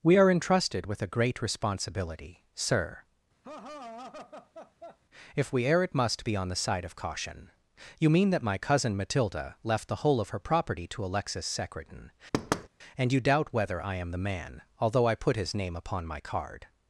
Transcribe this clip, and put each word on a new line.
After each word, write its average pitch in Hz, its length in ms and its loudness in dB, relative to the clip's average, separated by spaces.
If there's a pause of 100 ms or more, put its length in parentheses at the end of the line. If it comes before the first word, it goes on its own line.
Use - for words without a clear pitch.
We 170 140 10
are 190 140 10
entrusted 175 560 2
with 104 160 -2
a 95 100 -4
great 120 300 2
responsibility, 87 1000 -4 (120)
sir. 87 480 0 (2250)
If 139 180 -2
we 123 140 2
err 175 160 4
it 180 100 -6
must 123 320 0
be 107 140 0
on 92 100 -2
the 90 80 -4
side 92 300 -2
of 87 100 -12
caution."" - 560 -10 (480)
You 156 100 4
mean 185 220 6
that 139 160 0
my 98 100 0
cousin 131 380 2
Matilda 95 680 -2
left 110 280 0
the 107 80 -2
whole 139 240 2
of 98 80 -4
her 107 100 -6
property 95 480 -2
to - 160 -8
Alexis 95 440 -4
Secretan, 67 680 -8 (840)
and 127 160 2
you 135 60 4
doubt 139 340 2
whether 98 260 0
I 95 180 -4
am 90 120 -4
the 87 80 -4
man, 92 460 -4 (160)
although 120 280 4
I 113 60 4
put 127 220 0
his 101 180 -2
name 92 220 -4
upon 85 320 -6
my 76 120 -8
card." - 460 -6 (240)